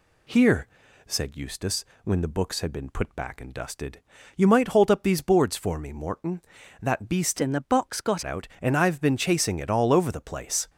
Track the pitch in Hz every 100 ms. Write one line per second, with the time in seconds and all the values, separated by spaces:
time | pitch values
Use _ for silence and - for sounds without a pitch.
0 | _ _ _ 240 247 98 - _ _ _
1 | _ - 69 69 69 - 95 - - _
2 | - 92 82 85 90 - 85 71 67 -
3 | - - 65 - 64 64 64 - 71 -
4 | _ _ - - 190 233 254 220 196 202
5 | 196 175 - 185 127 - 101 80 73 71
6 | 78 - 165 180 _ - - - 123 -
7 | 104 180 170 - 139 143 - 254 - -
8 | - 190 - 90 - - 127 143 180 147
9 | 147 131 - 170 - 87 71 113 120 156
10 | 160 80 - 73 - - -